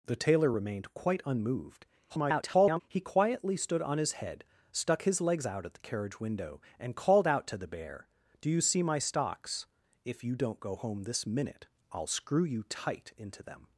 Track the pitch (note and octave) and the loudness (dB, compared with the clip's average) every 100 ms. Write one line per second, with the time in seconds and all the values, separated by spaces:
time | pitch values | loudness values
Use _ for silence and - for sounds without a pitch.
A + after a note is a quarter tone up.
0 | - A#2 - D#3+ D3+ A2 G2+ G2+ - - | -4 0 4 6 4 2 -2 -6 -8 -4
1 | F3+ F#3 C#3+ B2 G#2+ C3 D2 - - _ | -2 -2 -2 0 0 -2 -4 -16 -20 _
2 | _ D#3+ C#3+ D3+ - F#3 G3 E3 _ F3+ | _ -2 0 0 4 6 6 4 _ -6
3 | F3+ F#3+ G#3+ B3 F#3+ F#3+ - E3 D3+ D3 | 2 4 4 2 -2 -2 0 -2 0 0
4 | D#3 - F#2+ D2 - _ _ - - D#3+ | 0 -2 -8 -10 -16 _ _ -4 0 2
5 | G3 F#3 E3+ E3+ A#2 G2 F2 - - A2 | 2 2 0 0 -2 -6 -8 -14 -6 -4
6 | G2+ - A2 G#2 D#2+ D2 - - A#2+ A#2+ | -4 -4 -4 -4 -6 -10 -20 -12 -10 -2
7 | - G3+ E3+ C#3+ - G#2 F2+ E2+ D#2 C#2 | 6 6 6 2 0 -8 -6 -8 -10 -12
8 | - _ _ _ D3+ E3 - F#3 E3+ D3+ | -16 _ _ _ 0 2 2 2 2 0
9 | - D#3 A#2+ - - - - _ _ _ | 0 0 -2 -4 -8 -10 -10 _ _ _
10 | B2 A#2+ A#2+ B2 B2 - G#2 F#2+ A2+ G2+ | -10 -6 -4 0 -2 -2 -6 -6 -4 -4
11 | G2 A#2+ A2 A#2 C#3+ - - _ _ F2 | -4 -4 -2 -2 -2 -6 -20 _ _ -8
12 | D#2+ - - D3 F3 A2+ G#2 - - - | -4 -6 0 0 2 -2 -6 -6 -4 -6
13 | - - G2+ - - - - | -10 -14 -14 -12 -16 -18 -20